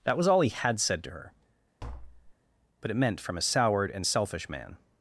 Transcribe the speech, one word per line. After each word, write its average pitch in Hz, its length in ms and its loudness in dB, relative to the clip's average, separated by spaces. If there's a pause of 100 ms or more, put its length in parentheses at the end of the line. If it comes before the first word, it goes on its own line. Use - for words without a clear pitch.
That 127 140 2
was 175 100 4
all 190 140 8
he 143 80 4
had 117 300 0
said 82 240 0
to 67 80 -10
her, - 220 -14 (1500)
but 110 100 -6
it 104 60 -2
meant 120 240 0
from - 160 -6
a 85 60 -4
soured 104 480 2
and 98 160 -6
selfish 101 440 -2
man. 71 280 -10 (240)